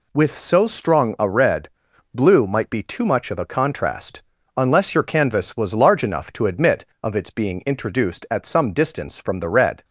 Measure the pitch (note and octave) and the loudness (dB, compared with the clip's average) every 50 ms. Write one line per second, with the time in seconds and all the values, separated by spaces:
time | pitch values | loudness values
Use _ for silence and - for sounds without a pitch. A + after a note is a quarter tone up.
0 | _ _ _ C#3+ D#3 D3 - - - - F3 F3+ G#3+ A3+ - - - E3 D#3+ D3+ | _ _ _ 2 2 2 0 -8 -2 2 2 4 2 2 -2 -4 0 2 4 4
1 | B2+ A2 G#2+ - G#2+ G2 F#2+ A#2 C3+ A2 E2 D#2 D2+ - _ _ _ _ _ _ | 2 0 0 -2 -2 0 2 2 2 2 2 -2 -6 -14 _ _ _ _ _ _
2 | _ _ - A2+ B2+ F3+ G3+ D3+ A2 F#2+ G2+ A2 A2 _ - A2 - - - - | _ _ -4 2 4 6 6 6 4 2 0 -2 -2 _ -4 -6 -6 -8 -6 -4
3 | A#3+ G#3 C#3 B2 - - G2+ F2 F2 - - C3 C3 C#3+ C#3 - G2 D2 A#1+ - | 0 0 0 0 -2 -4 -6 -6 -6 -4 -2 -2 -2 -2 -2 -2 -4 -4 -4 -6
4 | - - - - _ _ _ _ _ _ _ C#3 C3 B2+ C#3 F3+ G3 - - D#3+ | -12 -14 -16 -18 _ _ _ _ _ _ _ -2 0 4 2 2 2 2 -2 -2
5 | - - - D#3 D3 C3 G#2+ G2+ F2 - - - A2 F#2 A2 A2 B2+ E3+ G3+ D#3+ | -2 0 0 0 0 0 0 -2 -4 -4 -6 -6 -4 -2 2 4 4 4 4 4
6 | - G#2+ F2 C#2+ - - - - A#2 G2+ F2+ G2+ D#3+ D#3+ - - - _ _ _ | -2 -4 -4 -6 -8 -10 -6 -2 -2 -2 0 2 0 0 0 0 -6 _ _ _
7 | - A2 G2+ G#2 F2 - _ - A2 G2 F2+ F#2 - C#3 C#3+ C3 - A2 F#2 C3 | -6 -4 -4 -4 -6 -6 _ -4 -4 -4 -4 -6 -4 -6 -6 -4 -6 -4 -2 0
8 | A#2 F2+ F2 - - - A#2 G2+ - - - E3 D#3 A2 E2+ C#3+ D#3+ - - - | 0 0 -2 -8 -8 -6 -6 -6 -6 -2 -2 0 0 0 0 -2 -2 -2 -4 -10
9 | D2+ C#2+ - - _ - F#2 F#2 E2+ E2 F#2+ B2 A#2+ D#2+ - - _ _ | -10 -10 -14 -10 _ -6 -6 -4 -4 2 4 4 4 4 2 -6 _ _